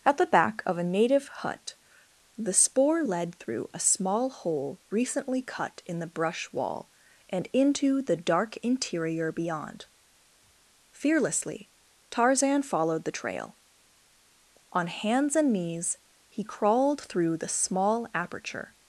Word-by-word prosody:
At 275 +1 +5
the 365 - +4
back 225 -10 +4
of 185 -1 -1
a 175 - -2
native 230 +10 +3
hut - - -8 0.6
the 215 -4 -3
spoor 295 - +6
led 175 - -3
through - - -7
a - - -11
small 210 +6 +3
hole 165 - -5
recently 255 +4 -1
cut - - -8
in 170 -2 -7
the 165 - -7
brush 165 0 -4
wall - - -5 0.4
and - - -5
into 275 +1 +3
the 170 -10 0
dark 175 +6 0
interior 165 -10 -2
beyond. 170 +7 -7 1.0
Fearlessly, 310 +2 0 0.4
Tarzan 270 +4 +4
followed 160 - -1
the - - -4
trail. - - -7 1.1
On 180 -1 0
hands 250 - 0
and 300 -5 +4
knees, 170 -2 -2 0.3
he 210 - -8
crawled 260 +9 +2
through 165 -3 -1
the - - -7
small 210 +5 +1
aperture. - - -6
215 Hz, 130 wpm, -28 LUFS, 170-270 Hz, 1.1 s, spoor